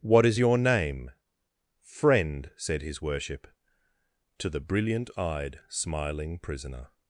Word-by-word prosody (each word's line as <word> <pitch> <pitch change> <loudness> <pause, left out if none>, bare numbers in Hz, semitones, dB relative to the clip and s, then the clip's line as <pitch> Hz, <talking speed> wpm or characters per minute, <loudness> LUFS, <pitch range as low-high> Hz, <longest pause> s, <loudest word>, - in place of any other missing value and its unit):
"What 115 +1 +7
is 115 0 +4
your 120 0 +6
name, 75 - +2 0.7
friend?" 85 - +2
said 75 -3 -3
his 75 -1 -8
worship, 70 -2 -5 0.9
to - - -3
the - - -5
brilliant 110 +4 -1
eyed, 75 -6 -4
smiling 75 +1 -4
prisoner. 70 -6 -10
80 Hz, 120 wpm, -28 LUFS, 70-115 Hz, 0.9 s, What